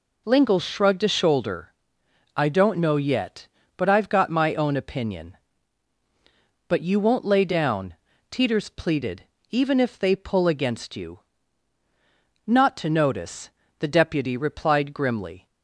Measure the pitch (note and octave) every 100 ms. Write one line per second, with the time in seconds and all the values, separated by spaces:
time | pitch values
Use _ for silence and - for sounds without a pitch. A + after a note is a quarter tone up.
0 | _ _ G#3+ C4 C4 F#3 - - G3+ F#3+
1 | G#3 - E3+ C#3+ A2 E2+ - _ _ _
2 | _ _ _ - D3 D#3+ G#3 F3+ E3 D3
3 | C#3+ B2 F2+ - - _ _ - F3+ G3+
4 | F#3+ G3 - E3 D#3 D#3 D3 C#3 - C#3
5 | A2+ F2+ E2+ - _ _ _ _ _ _
6 | _ _ _ _ _ _ _ F3 E3+ G3+
7 | G#3 B3+ G3 G3 F#3 F3 D3 G2+ F#2+ -
8 | _ _ _ - B3+ A3 - - - D#3
9 | A#2 F2 _ _ _ A3+ C4+ C4 B3 -
10 | F#3 F#3+ - F#3+ F3 C#3 C3 A2+ - G#2+
11 | E2 F2 _ _ _ _ _ _ _ _
12 | _ _ _ _ - B3 C4+ - D#3+ D#3+
13 | C#3+ G2+ E2+ - - _ _ _ D#3 E3
14 | D#3+ D3+ B2+ B2 D3 - D#3+ D3 C#3+ C#3+
15 | C3+ A2+ E2+ F2+ _ _